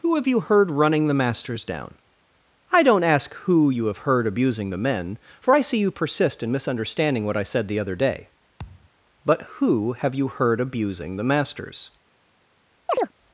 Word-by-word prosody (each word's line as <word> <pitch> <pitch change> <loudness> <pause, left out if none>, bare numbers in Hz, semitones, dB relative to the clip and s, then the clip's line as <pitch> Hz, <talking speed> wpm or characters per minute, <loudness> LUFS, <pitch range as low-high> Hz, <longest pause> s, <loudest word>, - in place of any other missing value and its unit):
"Who 335 0 +2
have 290 -4 -2
you 250 -3 +3
heard 205 -4 +4
running 155 +1 +3
the 145 -2 +1
masters 120 -2 -2
down? - - -9 0.8
I 360 - +8
don't 230 - +5
ask 150 -4 +2
who 165 -6 +3
you 120 -4 -1
have 105 -2 -3
heard 130 -4 +1
abusing 110 -2 -1
the 90 - -6
men; 105 -3 -3 0.2
for 255 - +4
I 290 +2 +7
see 255 -4 -1
you 195 -2 +1
persist 160 -5 -2
in 115 +1 -3
misunderstanding 135 -1 -2
what 105 0 -2
I 105 - -1
said 100 +2 -3
the 105 +1 -3
other 100 -3 -5
day. - - -2 1.0
But - - +2 0.2
who 115 +4 +1
have 130 +1 -3
you 135 0 -1
heard 120 -3 0
abusing 105 -8 -5
the 105 - -5
masters?" 140 +2 -2
130 Hz, 175 wpm, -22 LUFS, 110-155 Hz, 1.0 s, I